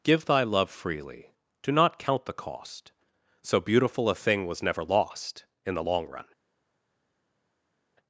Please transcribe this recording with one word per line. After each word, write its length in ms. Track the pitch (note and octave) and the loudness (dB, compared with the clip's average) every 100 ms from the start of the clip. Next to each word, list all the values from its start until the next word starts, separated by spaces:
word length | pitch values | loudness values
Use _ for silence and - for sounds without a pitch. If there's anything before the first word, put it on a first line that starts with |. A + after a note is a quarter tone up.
Give 220 | - D#3+ | 4 2
thy 160 | - C#3 | 4 2
love 300 | A#2 G2+ F#2+ | 4 2 2
freely; 580 | - F#2 D#2 C#2 B1 - _ _ _ | -2 -6 -6 -8 -16 -20 _ _ _
do 100 | - | 0
not 280 | D3 E3 - | 4 2 2
count 260 | - C3+ | -2 -2
the 80 | - | -4
cost; 580 | - - B1+ - - - _ _ _ _ _ | -10 -12 -12 -14 -20 -20 _ _ _ _ _
So 160 | - G#2 | -2 0
beautiful 500 | G#2+ A2+ B2 - A2+ | 4 4 4 0 0
a 60 | |
thing 320 | F#2 - G#2 F2+ | 0 0 0 -2
was 160 | E2+ | -2
never 200 | F#2 E2+ | -2 -2
lost 640 | E2 G2+ F2 - - - _ _ | 2 2 2 -6 -14 -16 _ _
In 120 | - | -6
the 80 | F2 | -4
long 260 | E2+ F2 D2+ | -2 -2 -4
run. 200 | C2 - _ _ _ _ _ _ _ _ _ _ _ _ _ _ _ _ _ | -14 -16 _ _ _ _ _ _ _ _ _ _ _ _ _ _ _ _ _